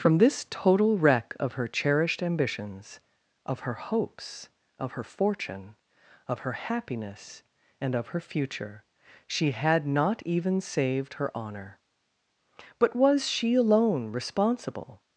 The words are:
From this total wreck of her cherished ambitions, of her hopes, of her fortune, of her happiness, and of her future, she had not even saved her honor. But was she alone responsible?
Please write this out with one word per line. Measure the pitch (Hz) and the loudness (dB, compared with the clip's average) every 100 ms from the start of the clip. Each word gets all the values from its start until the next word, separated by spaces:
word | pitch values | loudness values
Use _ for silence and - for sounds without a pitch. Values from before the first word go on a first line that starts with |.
From | 165 160 | 6 6
this | 240 - - | 6 4 -12
total | - 185 190 214 208 | 0 2 4 2 4
wreck | 151 123 - - | 4 4 0 -6
of | 131 | -4
her | - 120 | -4 -6
cherished | - 147 147 165 - | -2 0 2 0 -2
ambitions, | 175 165 127 - 104 95 107 - _ _ _ _ | -2 0 -2 -2 -10 -12 -16 -20 _ _ _ _
of | - 131 | -8 -6
her | 185 | -6
hopes, | - - 226 - - - - - _ _ _ | -8 -4 -2 -2 -8 -16 -16 -20 _ _ _
of | 131 | -8
her | - | -8
fortune, | 113 - 202 202 - 98 98 107 _ _ _ - - | -10 0 0 0 -8 -10 -14 -20 _ _ _ -18 -6
of | 123 | -4
her | 131 | -4
happiness, | 117 - 233 - 117 104 101 - - _ _ _ _ | -8 -6 -6 -4 -6 -6 -12 -18 -20 _ _ _ _
and | 135 123 | -2 -2
of | 117 | -2
her | 170 | -8
future, | - 156 135 - 104 104 _ _ _ - _ | -4 -4 -2 -4 -10 -12 _ _ _ -20 _
she | - 151 | 0 0
had | 113 156 160 143 | 2 2 2 2
not | 143 160 220 | 2 2 0
even | 170 175 180 190 | -2 -2 0 -2
saved | - - 131 135 135 | -2 -2 0 0 -4
her | - 143 117 | -6 -4 -4
honor. | 110 104 98 - _ _ _ _ _ _ _ - - _ | -8 -10 -12 -18 _ _ _ _ _ _ _ -20 -20 _
But | 233 240 | 0 4
was | 269 285 - | 4 4 0
she | - 233 247 | -2 2 4
alone | 226 214 226 151 110 | 6 6 4 2 -2
responsible? | 117 - - 214 240 - - 113 101 _ | -6 -4 0 0 0 -6 -8 -12 -18 _